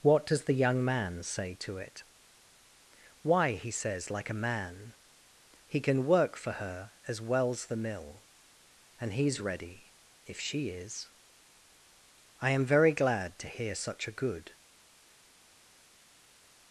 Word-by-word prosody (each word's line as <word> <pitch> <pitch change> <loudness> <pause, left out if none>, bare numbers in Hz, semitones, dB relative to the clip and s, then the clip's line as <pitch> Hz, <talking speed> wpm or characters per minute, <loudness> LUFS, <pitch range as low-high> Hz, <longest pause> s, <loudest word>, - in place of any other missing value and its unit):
"What 150 -1 +7
does 155 -2 +1
the 145 - +4
young 130 -1 +4
man 110 -9 0
say 90 +2 -4
to 95 +2 -8
it?" 95 - -11 1.2
"Why, 170 +1 +5
he 120 - -6
says, 95 -4 -3
like 105 +2 -5
a 110 0 -4
man, 105 -2 -4 0.7
he 150 - 0
can 135 -1 +2
work 175 0 +6
for 120 - -5
her 95 +1 -8
as 120 -2 -4
well's 125 +1 +1
the 120 - -4
mill, 105 -10 -7 0.7
and 115 -4 -5
he's 140 -1 +2
ready, 90 -3 -7 0.3
if - - -12
she 145 -2 -2
is." 90 0 -9 1.3
"I 130 - +2
am 135 0 +4
very 150 +4 +8
glad 115 - +1
to - - -8
hear - - -5
such - - -4
a - - -10
good - - -4
120 Hz, 135 wpm, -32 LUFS, 95-135 Hz, 1.3 s, very